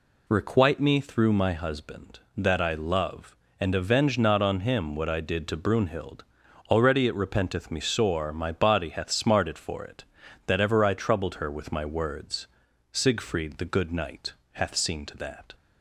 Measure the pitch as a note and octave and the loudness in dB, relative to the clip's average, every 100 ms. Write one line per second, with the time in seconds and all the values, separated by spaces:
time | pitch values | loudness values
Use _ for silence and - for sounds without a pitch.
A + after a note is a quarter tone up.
0 | _ _ _ G#2 - - C3+ - C#3+ C#3+ | _ _ _ 0 4 4 4 4 2 2
1 | - - A2 G#2 F#2+ E2 E2 D2 - - | 0 2 4 4 2 0 -6 -8 -12 -16
2 | - - _ - G2 F2+ E2+ D#2+ D#2 F#2+ | -18 -20 _ -2 2 2 0 -2 -2 0
3 | E2 E2 - _ _ _ G2 F#2+ F#2 B2 | 0 -6 -20 _ _ _ -2 0 2 2
4 | D3 B2 A2 G#2 G2+ F#2+ G#2+ B2 D#2 D2+ | 2 2 2 4 2 0 0 -2 -2 -4
5 | D#2+ D#2+ D#2 E2 D2+ D#2+ G2+ A2+ F#2+ D#2+ | -2 -4 -4 -6 -4 -4 0 2 0 -4
6 | - - - _ _ - _ G#2+ B2 C3+ | -12 -16 -20 _ _ -20 _ 6 6 4
7 | B2 F2+ F#2 G#2+ F#2 F2 - D#2+ - - | 2 0 -2 0 0 -2 -6 -6 -2 0
8 | G#2+ E2 D2+ D#2 E2 D#2+ G#2+ G#2 E2 E2+ | 2 0 -4 -4 -6 2 4 4 0 -8
9 | - - A#2 G#2+ E2 - - - - - | -6 -4 2 2 2 -6 -10 -10 -12 -18
10 | - _ - - - F#2+ G#2 A2+ G2+ F#2+ | -20 _ -20 -14 -2 0 2 4 2 0
11 | - G#2+ F#2 - D2+ D2 - D#2 D2+ D#2+ | 0 0 0 -6 -8 -8 -6 -4 -4 -4
12 | D#2 D2 - - - _ _ _ _ - | -6 -6 -10 -12 -12 _ _ _ _ 0
13 | C3+ A2+ - E2+ D#2 D2+ F2 G2 E2+ E2+ | 0 0 -4 -6 -6 -8 -2 -2 0 -4
14 | C#2 - - - _ - F2 - - D#2 | -6 -10 -16 -16 _ -6 -4 -2 -4 -6
15 | D2 - - - - - _ _ | -10 -12 -12 -12 -20 -20 _ _